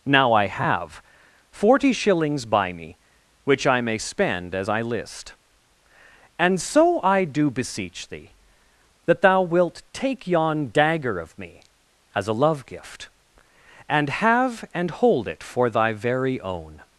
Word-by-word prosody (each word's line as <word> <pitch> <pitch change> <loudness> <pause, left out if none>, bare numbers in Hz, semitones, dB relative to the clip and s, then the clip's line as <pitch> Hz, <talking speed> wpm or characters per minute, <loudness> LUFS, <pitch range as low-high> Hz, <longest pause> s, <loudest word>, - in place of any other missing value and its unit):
Now 135 -3 +5
I 105 -2 +4
have - - -3 0.5
forty 265 +5 +4
shillings 155 - 0
by 100 -4 +1
me 85 -1 -16 0.5
which 140 +1 +2
I 125 -3 +4
may 110 -2 -2
spend 90 -1 -3
as 95 +2 -4
I 105 +1 -1
list, 115 0 -8 1.0
and 180 +1 +2
so 320 - +3
I 190 0 +3
do 150 -1 0
beseech 115 -8 -7
thee - - -17 0.7
that 170 +1 +2
thou 190 -1 +6
wilt 175 -1 0
take 265 -6 -5
yon 160 -4 0
dagger 150 +2 +1
of 80 - -13
me - - -17 0.5
as 100 0 -3
a 110 - 0
love 145 +2 +1
gift, - - -16 0.8
and 145 0 +1
have 230 - +1
and 175 0 -3
hold 240 +7 +2
it - - -9
for 125 -1 -1
thy 110 0 +1
very 130 +4 -3
own." 80 -5 -10
145 Hz, 145 wpm, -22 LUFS, 110-180 Hz, 1.0 s, thou